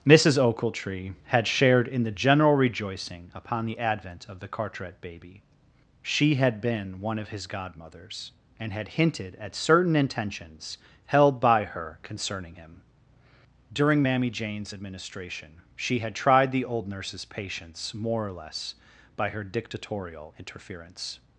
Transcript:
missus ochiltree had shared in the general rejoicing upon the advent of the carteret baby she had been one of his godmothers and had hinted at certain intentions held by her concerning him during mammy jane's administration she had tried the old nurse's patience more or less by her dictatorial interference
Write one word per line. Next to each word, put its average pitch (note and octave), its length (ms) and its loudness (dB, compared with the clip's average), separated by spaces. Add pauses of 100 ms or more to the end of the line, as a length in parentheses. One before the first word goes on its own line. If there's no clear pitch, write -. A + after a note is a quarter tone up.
missus D3+ 320 8
ochiltree G#2+ 760 0 (120)
had G2+ 200 2
shared B2+ 420 4
in B2+ 140 -2
the A2+ 100 0
general C#3+ 440 4
rejoicing F#2+ 800 -2
upon A2+ 320 -6
the A2 100 -6
advent G2 500 -4
of F#2+ 120 -16
the G2+ 80 -12
carteret G2 520 -8
baby F2+ 440 -16 (580)
she D3+ 340 2
had B2+ 240 2
been G2 420 -4
one A2 180 -4
of G#2 100 -10
his G2 160 -10
godmothers F2 880 -14 (280)
and A2 140 -8
had G#2 240 -8
hinted A2+ 380 0
at G#2 180 -12
certain E3+ 420 4
intentions G#2 840 -4 (260)
held C#3+ 340 6
by A#2 260 6
her E2 360 -12
concerning F#2+ 540 -8
him E2 300 -20 (920)
during D3 320 4
mammy B2+ 260 2
jane's G#2+ 460 -8
administration F#2 920 -14 (140)
she A#2+ 240 -2
had A2 160 -6
tried C3+ 340 6
the C3 140 0
old A2+ 240 -4
nurse's G2 360 -10
patience - 680 -12
more A2 320 -2
or G2 60 -8
less D#2 420 -10 (400)
by G#2 140 -2
her G#2 160 -6
dictatorial F#2 960 -8
interference - 800 -14 (180)